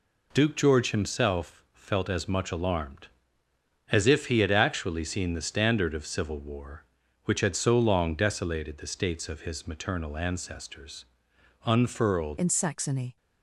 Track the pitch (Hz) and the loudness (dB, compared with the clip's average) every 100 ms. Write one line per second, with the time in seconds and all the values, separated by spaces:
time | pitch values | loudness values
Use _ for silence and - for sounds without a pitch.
0 | _ _ _ - 147 - 143 127 120 110 | _ _ _ 2 2 4 6 6 4 0
1 | 98 - 117 90 82 - _ _ - 98 | -2 0 2 2 -4 -14 _ _ -2 -2
2 | 92 90 - 95 90 85 90 85 71 67 | 0 -4 0 -2 -2 -4 -2 -2 -4 -14
3 | - _ _ _ _ _ _ _ _ 110 | -20 _ _ _ _ _ _ _ _ 4
4 | 98 147 - 117 98 101 139 - 95 82 | 6 4 4 2 4 4 4 0 -4 -4
5 | 80 107 90 82 - 104 110 113 85 78 | -4 -4 -2 -2 -4 0 2 2 0 -2
6 | - - 80 76 71 71 71 76 _ _ | -6 -6 -4 -6 -8 -12 -12 -16 _ _
7 | _ _ - 107 104 87 123 120 113 92 | _ _ -4 0 0 0 2 4 4 4
8 | 82 80 104 - 90 80 76 76 - - | 2 2 0 0 -4 -4 -6 -10 -12 -4
9 | 95 80 - 78 - 78 - 76 - 90 | -4 -4 -8 -8 -8 -8 -10 -8 -6 -6
10 | 78 76 87 90 - - - - 71 - | -6 -4 -4 -4 -8 -14 -14 -16 -16 -18
11 | - _ _ _ _ _ - 117 123 - | -20 _ _ _ _ _ 2 2 2 2
12 | 107 90 76 76 180 - 170 - - 135 | 2 2 -2 -2 -2 0 -2 -4 -6 -4
13 | 123 - _ _ | -6 -12 _ _